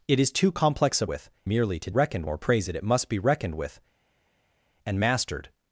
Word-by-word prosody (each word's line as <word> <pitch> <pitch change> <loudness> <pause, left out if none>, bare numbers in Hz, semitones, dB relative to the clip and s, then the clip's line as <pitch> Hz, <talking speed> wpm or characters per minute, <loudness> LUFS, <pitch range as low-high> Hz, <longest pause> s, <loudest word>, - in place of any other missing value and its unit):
It 140 -3 +4
is 135 -1 +4
too 190 +7 +3
complex 150 -4 +2
a - - 0
with - - -7 0.2
merely 105 -6 0
to - - -9
reckoned 130 - 0
or 75 0 -4
praise 110 -7 +1
it 90 - -5
it - - -7
must 125 +4 +1
be 110 - -2
reckoned 115 - 0
with, 80 - -8 1.0
and 100 -2 -3
mastered. 115 +2 0
120 Hz, 200 wpm, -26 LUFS, 95-135 Hz, 1.0 s, It